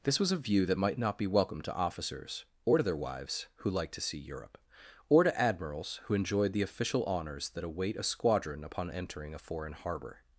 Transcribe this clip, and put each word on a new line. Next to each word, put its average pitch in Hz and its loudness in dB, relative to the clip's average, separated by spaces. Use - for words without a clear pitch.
This 139 2
was 190 2
a 190 2
view 101 4
that 92 2
might 98 2
not 113 -2
be 104 -2
welcome 92 2
to - -6
officers - -4
or 156 6
to 160 2
their 92 0
wives, 67 -6
who 101 -2
liked 85 -2
to - -10
see - -6
Europe, 64 -12
or 160 10
to 175 2
admirals 82 -2
who - 0
enjoyed 101 2
the 101 0
official 117 -2
honors 78 -4
that 85 -6
await 87 -4
a - -6
squadron 92 2
upon 87 -6
entering 78 -6
a 80 -10
foreign 78 -6
harbor. - -6